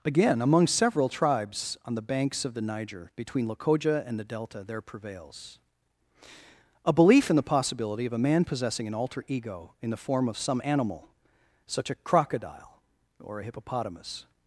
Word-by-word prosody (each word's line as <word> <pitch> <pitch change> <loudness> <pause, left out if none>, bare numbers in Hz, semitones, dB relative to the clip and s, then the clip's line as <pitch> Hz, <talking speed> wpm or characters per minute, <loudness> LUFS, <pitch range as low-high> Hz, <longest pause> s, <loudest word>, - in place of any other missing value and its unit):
Again, 150 -5 +3
among 160 +7 +6
several 170 - +3
tribes 110 - -1
on 120 - -6
the 110 - -4
banks 135 +4 -2
of 135 -4 -6
the 115 - -6
Niger 110 -5 -8
between 120 +1 -4
Lokoja 155 +6 +1
and 115 -2 -5
the - - -8
delta 110 -1 -10
there 110 +2 -9
prevails 100 - -15 1.2
"a 165 - +4
belief 195 - +8
in 170 - +4
the 145 - +4
possibility 125 -5 -1
of 120 - -9
a - - -3
man 150 +8 +4
possessing 125 -7 -3
an 105 - -7
alter 125 +4 -5
ego 115 - -8
in 115 - -5
the 110 - -5
form 130 +3 -1
of 110 - -6
some 135 -3 -1
animal 130 - -2 0.6
such - - -4
a - - -5
crocodile - - -1 0.4
or 105 0 -11
a - - -10
hippopotamus. 115 -6 -8
120 Hz, 170 wpm, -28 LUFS, 110-140 Hz, 1.2 s, belief